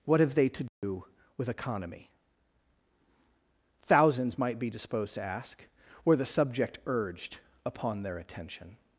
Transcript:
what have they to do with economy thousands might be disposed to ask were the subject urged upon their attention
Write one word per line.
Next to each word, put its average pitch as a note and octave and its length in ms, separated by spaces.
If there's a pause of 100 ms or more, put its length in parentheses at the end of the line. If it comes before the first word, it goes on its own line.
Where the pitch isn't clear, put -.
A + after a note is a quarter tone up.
what D#3 160
have D3 140
they C#3 160
to - 140
do G2 420 (320)
with A#2+ 120
economy F#2 600 (1700)
thousands C3+ 540
might B2 200
be A#2+ 120
disposed G#2 460
to G2+ 80
ask G2 440 (400)
were E3 100
the C3 100
subject B2+ 600
urged G#2+ 520 (280)
upon G#2+ 380
their F2+ 160
attention F2 560 (240)